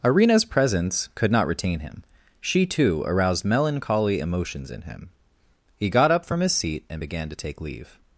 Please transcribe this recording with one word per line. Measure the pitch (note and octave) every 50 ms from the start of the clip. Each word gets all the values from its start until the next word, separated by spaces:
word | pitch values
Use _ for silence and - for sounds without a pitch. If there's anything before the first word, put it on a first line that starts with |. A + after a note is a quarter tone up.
| -
Irina's | B2 C3+ F#3 A3 A#3 A3+ A3 A3
presence | - - C3+ C3 - G2 F2 E2+ F2+ - - - - _
could | - A#2 G2+
not | A2+ A2+ F2+
retain | C#2+ - - - F#2 E2+ D#2+
him; | D#2 - - - - _ _ _ _ _ _ _
she, | - - - F#3 F#3
too, | F#3 - - C#3+ G2+ E2 D2+ -
aroused | - F2 F#2+ F#2 F#2 F2+ - -
melancholy | G2+ A2 C3 D3+ D3+ C#3+ C#3 - - G#2+ G#2+ G#2+ G#2 G2+ D#2+
emotions | C#2+ E2+ F2 F2+ F2 - - C#2+ C2+ B1
in | A#1+ - -
him. | E2+ - - - F2+ _ _ _ _ _ _ _ _ _ _ _ _ _
He | _ G#2 G2
got | - B2 C#3 D#3
up | E3 E3+ -
from | - - E3+
his | F3+ F#3 -
seat | - - D#2+ D#2 D2+ _ _
and | - D#2
began | D#2 D2 E2+ E2 D#2 D#2
to | D2+
take | - - D2+ C#2+ -
leave. | D#2+ D2+ C2 - - - - _ _ _ _